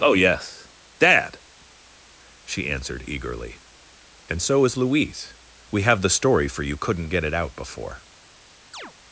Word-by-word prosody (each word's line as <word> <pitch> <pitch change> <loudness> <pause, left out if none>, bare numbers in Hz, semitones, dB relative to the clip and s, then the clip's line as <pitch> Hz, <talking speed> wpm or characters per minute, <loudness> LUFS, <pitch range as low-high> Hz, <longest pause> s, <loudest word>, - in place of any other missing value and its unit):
"Oh, - - +6
yes, - - +1 0.3
Dad!" - - +6 1.1
she - - -5
answered 65 -4 -6
eagerly. 70 -3 -10 0.7
"And 80 +2 -5
so 135 +8 +3
is 125 - -1
Louise! 130 +3 -2 0.3
We 105 -1 -1
have 115 -2 +4
the 100 - +1
story 95 - +3
for 70 0 -7
you 70 +1 -5
couldn't 80 +2 -5
get 90 -1 -1
it 75 +2 -3
out 85 -2 -4
before." - - -13
85 Hz, 140 wpm, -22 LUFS, 75-120 Hz, 1.1 s, Oh